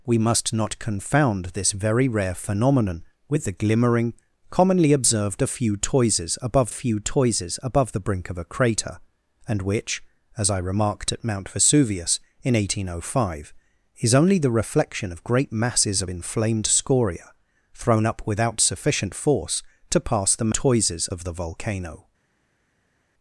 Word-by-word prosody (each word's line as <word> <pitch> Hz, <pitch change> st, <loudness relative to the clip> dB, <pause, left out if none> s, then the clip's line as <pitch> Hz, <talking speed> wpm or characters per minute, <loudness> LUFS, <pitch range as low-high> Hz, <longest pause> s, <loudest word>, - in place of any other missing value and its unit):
We 120 Hz, -3 st, +2 dB
must 115 Hz, -1 st, +2 dB
not 110 Hz, -1 st, -3 dB
confound 105 Hz, -2 st, 0 dB
this 95 Hz, +2 st, +1 dB
very 110 Hz, +6 st, +1 dB
rare 100 Hz, -7 st, -2 dB
phenomenon 105 Hz, -4 st, 0 dB, 0.2 s
with 150 Hz, +1 st, -1 dB
the 100 Hz, -, -3 dB
glimmering 115 Hz, +4 st, +1 dB, 0.3 s
commonly 180 Hz, -5 st, +4 dB
observed 115 Hz, -4 st, +2 dB
a -, -, 0 dB
few 110 Hz, -5 st, -2 dB
toises 105 Hz, -7 st, +1 dB
above 125 Hz, -2 st, +1 dB
few 110 Hz, -5 st, -3 dB
toises 100 Hz, -6 st, 0 dB
above 130 Hz, -2 st, 0 dB
the -, -, -4 dB
brink 95 Hz, -2 st, -5 dB
of 90 Hz, -, -9 dB
a 85 Hz, -, -8 dB
crater, 115 Hz, -, -1 dB, 0.5 s
and 105 Hz, -, -3 dB
which 100 Hz, +4 st, -3 dB, 0.4 s
(as 105 Hz, -, +3 dB
I 100 Hz, -, -1 dB
remarked 95 Hz, +2 st, -2 dB
at -, -, -9 dB
Mount 105 Hz, -5 st, -6 dB
Vesuvius 100 Hz, -, +4 dB, 0.2 s
in 125 Hz, -3 st, +1 dB
eighteen 100 Hz, -2 st, -1 dB
oh 85 Hz, -1 st, -9 dB
five) 90 Hz, -, -3 dB, 0.5 s
is 120 Hz, +1 st, +3 dB
only 180 Hz, +8 st, +6 dB
the 140 Hz, -7 st, +1 dB
reflection 115 Hz, -, -1 dB
of 85 Hz, 0 st, -15 dB
great 125 Hz, +5 st, 0 dB
masses 110 Hz, -3 st, +2 dB
of 95 Hz, -1 st, -6 dB
inflamed 110 Hz, +5 st, -2 dB
scoria, 115 Hz, -4 st, +2 dB, 0.4 s
thrown 110 Hz, -2 st, +1 dB
up 115 Hz, -, -3 dB
without 110 Hz, +1 st, -1 dB
sufficient -, -, +2 dB
force -, -, -1 dB, 0.3 s
to -, -, +3 dB
pass 95 Hz, 0 st, +2 dB
the 115 Hz, -2 st, -2 dB
toises 110 Hz, -8 st, +1 dB
of 90 Hz, -3 st, -9 dB
the 90 Hz, -2 st, -8 dB
volcano.) 90 Hz, 0 st, -9 dB
110 Hz, 155 wpm, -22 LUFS, 95-120 Hz, 0.5 s, only